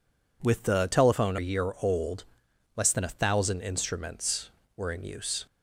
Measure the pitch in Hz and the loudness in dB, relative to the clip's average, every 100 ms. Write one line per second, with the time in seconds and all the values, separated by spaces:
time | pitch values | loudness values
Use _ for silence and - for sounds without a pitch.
0 | _ _ _ _ 120 117 - 95 92 - | _ _ _ _ 0 2 2 2 4 6
1 | 127 117 101 92 87 95 92 - 101 87 | 6 6 0 0 -2 -2 -2 -2 0 0
2 | 80 95 - _ _ _ _ - 101 - | -2 -8 -12 _ _ _ _ -2 0 0
3 | 92 - 104 104 98 92 98 92 - 87 | -4 -2 0 2 2 -2 -4 -6 -4 -6
4 | 82 85 - - - _ _ - 90 85 | -8 -6 -4 -4 -8 _ _ -6 -6 -6
5 | 98 95 - - - _ | -8 -10 -6 -8 -8 _